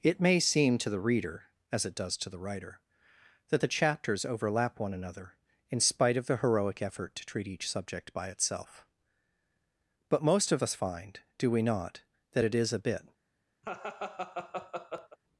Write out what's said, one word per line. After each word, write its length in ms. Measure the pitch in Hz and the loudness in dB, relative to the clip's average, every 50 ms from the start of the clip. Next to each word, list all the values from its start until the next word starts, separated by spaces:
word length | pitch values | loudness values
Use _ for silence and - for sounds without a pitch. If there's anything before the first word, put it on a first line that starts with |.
| - | 4
It 160 | 156 175 - | 2 2 6
may 200 | 180 180 185 175 | 4 6 6 6
seem 400 | - - - 156 147 131 123 113 | 4 4 4 6 6 6 4 2
to 100 | - 110 | 0 -2
the 100 | 104 95 | -2 0
reader 460 | 95 117 120 110 87 80 82 - - _ _ _ _ _ | 2 2 2 2 0 -4 -10 -12 -16 _ _ _ _ _
(as 140 | - 110 - | -2 -2 -2
it 80 | 98 85 | -2 -4
does 240 | - 98 90 - | -6 -6 -6 -4
to 120 | - - 95 | -6 -6 -10
the 100 | 95 87 | -10 -10
writer) 420 | 90 101 101 95 92 90 92 _ _ _ _ _ _ _ _ _ - - _ _ _ _ | -8 -8 -8 -8 -10 -12 -16 _ _ _ _ _ _ _ _ _ -20 -20 _ _ _ _
that 120 | - 147 | 2 2
the 80 | - | 2
chapters 560 | 131 - - 165 151 151 - - - 104 95 - | 2 2 4 4 4 2 0 -2 -2 -2 -2 -2
overlap 560 | 131 123 107 117 104 104 113 120 120 _ - | -4 -4 -2 0 2 2 2 2 2 _ -4
one 140 | 113 98 95 | -6 -4 -4
another 420 | 92 92 90 90 95 92 92 _ _ _ _ _ _ _ _ | -6 -8 -8 -10 -12 -16 -16 _ _ _ _ _ _ _ _
in 120 | 135 120 | 0 2
spite 340 | - - - - 127 120 120 | 2 2 4 4 4 4 4
of 100 | 131 120 | 2 0
the 120 | - 139 | 0 0
heroic 440 | 117 - 123 113 107 101 101 92 - | 2 4 4 4 4 2 0 -2 -4
effort 320 | 104 98 - - 95 - _ | -6 -6 -6 -8 -10 -8 _
to 100 | - - | -14 -14
treat 200 | - - 113 98 | -6 -6 -6 -6
each 240 | 98 95 - - - | -6 -8 -8 -8 -6
subject 440 | - 101 92 - - 87 _ - _ | -4 -6 -6 -6 -10 -10 _ -10 _
by 160 | 90 90 95 | -8 -8 -8
itself. 560 | 90 - - - 101 87 - - - - - _ _ _ _ _ _ _ _ _ _ _ _ _ _ _ _ _ _ _ _ _ _ _ _ | -4 -2 -2 -2 -2 -6 -8 -12 -18 -20 -20 _ _ _ _ _ _ _ _ _ _ _ _ _ _ _ _ _ _ _ _ _ _ _ _
But 160 | _ 165 139 156 | _ 0 4 4
most 300 | 151 180 202 - - 170 | 4 4 4 4 2 2
of 80 | 131 | 0
us 120 | 135 - - | 0 -2 -2
find, 460 | - 107 92 87 85 95 101 98 - _ _ _ | -4 -4 -4 -4 -6 -12 -16 -18 -20 _ _ _
do 120 | - - 123 | -2 0 2
we 120 | 117 113 | 2 2
not? 400 | 110 117 113 95 85 - - - _ _ _ _ _ _ | 2 2 0 0 -4 -8 -12 -16 _ _ _ _ _ _
that 140 | _ 131 | _ 0
it 120 | 113 110 104 | 2 2 2
is 200 | 117 117 110 117 | 2 0 0 -2
a 60 | 98 | -2
bit 280 | - 123 104 87 - - _ _ _ _ _ _ _ _ _ _ _ 220 180 - - 202 - - 208 185 - - 185 - - 180 - - - 180 - - - 170 - - 156 - - _ - _ _ _ _ | -2 -2 -4 -4 -8 -14 _ _ _ _ _ _ _ _ _ _ _ -12 -12 -10 -10 -12 -10 -8 -10 -10 -8 -10 -10 -8 -8 -12 -12 -10 -12 -12 -10 -10 -12 -12 -10 -10 -14 -14 -14 _ -20 _ _ _ _